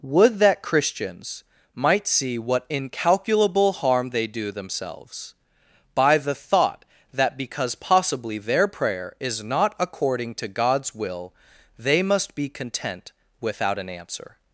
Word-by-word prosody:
Would 195 - +5
that 205 -2 +6
Christians 155 -3 -2 0.3
might 190 +10 +2
see 125 -3 +2
what 125 +2 -2
incalculable 195 - +2
harm 130 -4 +1
they 115 -2 -1
do 110 -1 -6
themselves 100 -2 -8 0.6
by 140 +4 +6
the 145 -1 -3
thought - - +1 0.3
that 135 0 +1
because 130 -2 -4
possibly 130 - +1
their 115 - +2
prayer 90 - -4
is 115 -5 -4
not 195 - +1
according 130 -9 -2
to - - -6
God's 130 +6 0
will, 90 -4 -8 0.4
they 140 +9 +3
must 195 0 0
be 145 -1 -4
content 130 -4 -7 0.3
without 100 +1 -2
an 95 - -7
answer. 85 -1 -11
130 Hz, 130 wpm, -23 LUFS, 115-180 Hz, 0.6 s, that